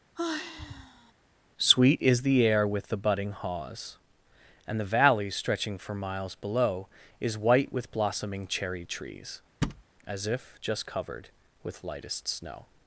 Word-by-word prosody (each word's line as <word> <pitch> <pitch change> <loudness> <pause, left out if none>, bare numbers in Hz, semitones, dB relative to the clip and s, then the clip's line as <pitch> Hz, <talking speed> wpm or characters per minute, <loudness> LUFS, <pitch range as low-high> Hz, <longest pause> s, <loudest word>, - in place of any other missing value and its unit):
Sweet 130 +4 +8
is 125 -2 +5
the 130 -3 +5
air 105 -1 +4
with 100 -1 -4
the 115 - -3
budding 100 0 0
haws, 90 -8 -8 0.7
and 110 - -3
the 110 - -2
valley 115 -1 +5
stretching 100 +1 -2
for 105 +2 -9
miles 95 -1 -6
below 100 -3 -1 0.3
Is 110 -2 -3
white 120 +5 +4
with 125 -2 -5
blossoming 100 -2 -3
cherry 90 -1 -3
trees, - - -9 0.7
as 100 +1 -6
if 120 +3 -5
just - - -3
covered - - -8 0.3
with - - -10
lightest - - -7
snow. - - -6
105 Hz, 130 wpm, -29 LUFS, 95-120 Hz, 0.7 s, Sweet